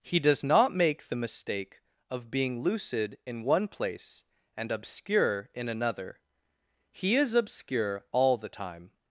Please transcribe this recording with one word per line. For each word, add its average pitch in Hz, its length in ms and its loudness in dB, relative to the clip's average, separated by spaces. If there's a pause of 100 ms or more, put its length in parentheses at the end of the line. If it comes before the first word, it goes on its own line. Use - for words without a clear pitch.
He - 180 -2
does 147 240 4
not 175 300 4
make 170 340 2
the - 80 -4
mistake 107 680 -4 (280)
of 120 220 -8
being 127 300 -2
lucid 123 640 -2
in 117 180 -8
one 165 240 2
place - 580 -6 (320)
and 113 140 -6
obscure 110 840 0
in 120 160 -6
another; 113 500 -4 (720)
he 196 240 0
is 262 180 2
obscure 113 760 0
all 127 260 4
the 104 120 -10
time. 87 420 -10 (180)